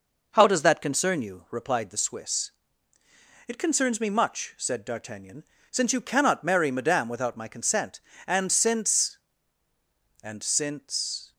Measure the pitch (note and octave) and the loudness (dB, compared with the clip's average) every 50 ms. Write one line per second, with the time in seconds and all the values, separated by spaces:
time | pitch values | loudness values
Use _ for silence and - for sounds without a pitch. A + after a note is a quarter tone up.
0 | _ _ _ _ _ _ - A3+ G#3 G3+ G3 D#3+ C#3+ E3 D3+ - - D3 C3+ - | _ _ _ _ _ _ 6 6 8 8 6 4 4 4 4 4 0 -2 -2 0
1 | - F#3+ F#3 D#3 A#2 G2+ F#2 F2+ - _ - A#2 - - B2+ A#2 A2 F#2 G#2 - | 0 0 -2 -2 -4 -6 -10 -14 -14 _ -10 -10 -2 -2 -2 -2 -2 -4 -4 -4
2 | - - - G2+ D2 - - - - - _ _ _ _ _ _ _ _ _ _ | -4 -4 -4 -8 -8 -4 -4 -4 -4 -6 _ _ _ _ _ _ _ _ _ _
3 | _ _ _ - - - - - - - A#3+ - - E4+ C#4+ - C4+ B3+ A#3 G3 | _ _ _ -20 -20 -20 -20 -20 -12 -12 -6 -2 0 0 2 2 2 0 0 0
4 | A3+ G#3 G3 A3+ G#3+ - - - - - - - - - B2+ A2+ G2+ - A#2+ A2+ | -2 0 2 2 0 0 -2 -10 -12 -12 -10 -8 -4 -4 -4 -4 -4 -8 -8 -8
5 | - - A2+ G2+ G2 F#2+ G2+ C#3+ - _ _ _ _ _ - - B3+ A3 - B3 | -8 -12 -14 -14 -14 -16 -16 -18 -18 _ _ _ _ _ -2 0 0 0 0 -4
6 | - - - C4+ D4 A#3+ D3 - - D#3+ F#3 F#3 D#3+ C#3 B2+ C3 A#2+ D3+ F3+ D#3+ | -4 0 0 4 4 4 2 2 0 2 2 2 2 2 -2 0 2 2 2 2
7 | A#2+ A#2 A#2+ A2+ B2+ A#2+ - A#2 A2+ A2+ - B2 - - - G#3 D3 G2 - - | 2 -2 -4 -2 -2 -4 -4 -6 -12 -12 -10 -4 -2 0 0 0 -2 -4 -12 -20
8 | _ _ - - - - F3+ F#3+ F#3+ F#3 - - - A3+ A#3 A3+ G#3 - - - | _ _ -20 -16 -4 -2 0 0 2 2 2 2 4 2 2 0 0 0 2 2
9 | - - - _ _ _ _ _ _ _ _ _ _ _ _ _ _ _ _ _ | 0 0 -4 _ _ _ _ _ _ _ _ _ _ _ _ _ _ _ _ _
10 | _ _ _ _ - G#2+ G#2+ G#2 - - - - D3 D3 D3 C#3+ _ - - - | _ _ _ _ -14 -12 -12 -8 -4 -2 0 0 0 -2 -6 -8 _ -6 -6 -4
11 | - - - - - - _ | -4 -4 -8 -10 -12 -16 _